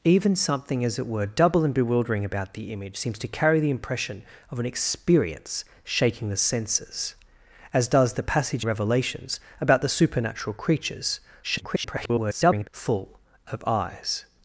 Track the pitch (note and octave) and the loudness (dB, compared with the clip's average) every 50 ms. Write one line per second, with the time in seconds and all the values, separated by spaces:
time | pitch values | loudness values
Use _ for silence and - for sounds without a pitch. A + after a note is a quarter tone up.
0 | _ E3 F3+ G3 - G3+ F#3+ F3 - - C#3+ C3+ - - C#3 B2 A#2+ A#2+ A2+ - | _ 6 4 6 6 2 2 2 2 0 0 -4 -2 -4 -2 0 0 0 0 -2
1 | B2 A#2 A2+ G#2+ G#2 G2+ G#2+ - E3 E3+ E3+ F3 D#3 D3 B2 C3+ B2 A#2 A#2+ A#2+ | -4 -4 -2 -2 -2 -2 4 4 4 6 6 4 2 4 2 2 2 4 2 2
2 | A#2 A#2 A2+ G2+ G2+ G2 - G2+ F#2+ - - A2 A2 G2+ A2 G2 G2 G2 F#2+ - | 2 0 0 -2 -2 -2 -4 -4 -6 -6 -8 -12 -10 -10 -8 -10 -10 -10 -8 -6
3 | - B2 G#2+ - - A#2+ - - D3+ D#3 D#3+ D#3 D3+ D3 C#3+ A#2+ - - C3 A#2+ | -6 -6 -4 -6 -8 -8 -4 2 2 4 4 4 2 2 0 -2 -4 -6 -6 -6
4 | - - G#2 F#2+ - - - - - - C#3+ A#2+ A#2+ B2+ - - - - - - | -4 -8 -8 -12 -14 -18 -20 -20 -16 -10 -6 -4 -4 -4 -2 -2 -2 -2 -2 -2
5 | _ - F3 D#3 G#2 E2 D2 - - - - - - - - - _ - - - | _ 4 4 4 4 0 -4 -10 -10 -10 -10 -10 -10 -12 -20 -20 _ -6 0 2
6 | C3+ A#2+ A2+ - A#2 G#2 G2 F#2 - - C3+ A#2 A2 G2+ - - - - - - | 2 2 0 0 -4 -4 -2 0 0 0 0 -2 -4 -2 -2 -4 -4 -4 -8 -8
7 | - - - - - _ _ _ - _ - - - - - C3 A#2+ - - C#3 | -8 -8 -8 -14 -20 _ _ _ -20 _ -20 -20 -16 0 2 2 2 4 4 4
8 | C3 A#2 - - A2+ - - D#3 C3+ - - A#2+ G#2+ A2+ A2 G#2 G#2 G#2+ A#2+ B2+ | 4 4 0 -4 -4 0 0 0 0 0 -4 -2 -2 -2 -2 0 0 2 2 2
9 | C3 - - - - C3+ - - - - - - D3+ C3+ C3+ B2+ D3 C3+ - - | 0 -2 -6 -8 -8 -8 -8 -10 -10 -20 -8 -4 4 4 4 4 4 -2 2 2
10 | E3 - - C#3 A2+ A2 A2 - - A2 G2+ - - - D#3+ C#3+ - - - - | 2 2 2 -2 -2 -2 -6 -6 -8 -8 -8 -4 -2 -2 -2 -2 -4 -8 -8 -6
11 | - - - - _ - - - - - - - - - - - - - - - | -6 -6 -6 -6 _ -20 -20 -14 -8 -6 -6 -6 -4 -4 -4 -4 -4 -4 -8 -8
12 | - - A#2+ A#2 A2 G#2 - - - E3+ - G#2 G#2 - - - - - A#2+ G2 | -2 0 0 0 0 -2 0 2 4 4 4 2 -4 -8 -12 -8 -2 -2 -2 -2
13 | F#2+ - - - _ _ _ _ _ - - A2+ - - A#2 G#2+ F2+ F2 G#2+ - | -2 -8 -18 -20 _ _ _ _ _ -12 -12 -6 -2 0 0 0 0 -2 -6 -10
14 | - - - - - _ _ _ | -8 -6 -8 -8 -8 _ _ _